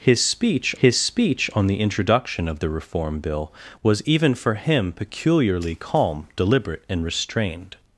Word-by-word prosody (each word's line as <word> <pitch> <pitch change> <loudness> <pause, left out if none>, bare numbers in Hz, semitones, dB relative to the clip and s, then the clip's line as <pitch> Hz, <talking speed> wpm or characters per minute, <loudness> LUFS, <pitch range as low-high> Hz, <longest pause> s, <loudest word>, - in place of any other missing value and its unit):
His 125 -2 +5
speech 220 - +1
his 125 -2 +6
speech 235 - +1
on 105 -2 +2
the 100 +1 0
introduction 105 -3 0
of 75 -2 -7
the 80 - -3
Reform 80 0 -5
Bill 75 0 -6 0.3
was 105 -2 +3
even 155 -3 +4
for 120 -2 -1
him 120 - 0
peculiarly 100 - 0
calm, 75 -2 -1
deliberate, 90 -4 0
and 85 -3 -2
restrained. 90 +2 -4
100 Hz, 150 wpm, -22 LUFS, 85-125 Hz, 0.3 s, his